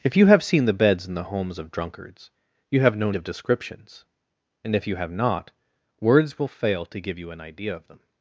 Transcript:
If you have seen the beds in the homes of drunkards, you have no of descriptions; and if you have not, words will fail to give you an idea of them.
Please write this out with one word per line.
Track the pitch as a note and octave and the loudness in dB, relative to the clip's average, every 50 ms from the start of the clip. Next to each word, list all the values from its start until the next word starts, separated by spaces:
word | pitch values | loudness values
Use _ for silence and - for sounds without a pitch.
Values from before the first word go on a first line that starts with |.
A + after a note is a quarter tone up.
| _ | _
If | C3 - | 2 4
you | F#3+ G#3 | 6 8
have | G3 G#3 F3+ | 8 8 6
seen | - - - D#3 B2+ | 4 2 2 2 2
the | A2+ G2 | 2 2
beds | G2 A2 G#2 G2 F2+ F2+ | 4 4 4 4 2 -2
in | F2+ F2+ | -8 -8
the | F2 E2+ | -8 -8
homes | F2+ G2+ G2 F#2 F#2 E2+ E2 | -6 -6 -6 -6 -6 -8 -10
of | D#2 D#2+ | -12 -8
drunkards, | - E2+ E2 F2 - - F#2+ - - _ - - _ _ _ _ _ _ _ _ | -6 -6 -6 -6 -10 -14 -18 -18 -20 _ -20 -20 _ _ _ _ _ _ _ _
you | C3+ C3 | -2 2
have | A#2+ B2+ G#2+ | 2 2 2
no | G#2+ G#2+ G#2 G2 | 2 -2 -2 -2
of | F2+ E2 | -4 -6
descriptions; | F2+ F2 - - - B2 B2 - - - G2+ G#2+ _ - - _ _ _ _ _ _ _ _ _ _ _ _ - | -8 -10 -8 -2 -2 -2 -2 -2 -16 -16 _ -20 _ -20 -20 _ _ _ _ _ _ _ _ _ _ _ _ -6
and | A2+ G#2+ | -4 -4
if | G2+ - | -4 -2
you | G#2+ F#2+ | -4 -6
have | F2 F2+ D#2+ | -6 -8 -8
not, | E2+ F#2+ A#2+ B2 F#2+ E2+ E2+ - _ _ _ _ _ _ _ _ _ _ | -4 -4 -2 -2 -2 -4 -8 -14 _ _ _ _ _ _ _ _ _ _
words | G#2+ A2 B2+ D3+ D#3 D3 - | 0 4 4 4 4 2 -6
will | - D3 | -10 -10
fail | C3 - _ - G#2+ G2 F2 E2+ | -10 -8 _ -4 -2 -2 -4 -6
to | _ - G2+ | _ -12 -10
give | F2+ G2+ F2 | -10 -10 -10
you | F2 E2+ E2+ | -10 -12 -14
an | E2 D#2+ | -14 -14
idea | D#2+ D#2+ D#2 E2+ G2+ G#2+ F#2 | -16 -18 -16 -12 -10 -10 -10
of | D#2+ _ | -10 _
them. | _ - _ _ _ _ _ | _ -20 _ _ _ _ _